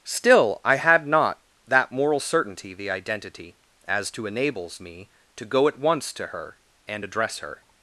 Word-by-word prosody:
Still 250 +1 +4
I 135 - +5
had 165 +2 +5
not 155 +1 +2 0.3
that 130 0 +3
moral 140 +3 0
certainty 100 - -3
the 100 +2 -10
identity, 95 +3 -8 0.3
as 100 -1 -3
to 115 - -10
enables 105 - -5
me 90 +2 -18 0.3
to - - -13
go 135 +3 +3
at 145 - -4
once 155 -1 0
to - - -9
her, - - -13 0.3
and 105 0 -8
address 100 -2 -4
her. - - -13
125 Hz, 170 wpm, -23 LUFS, 100-145 Hz, 0.3 s, I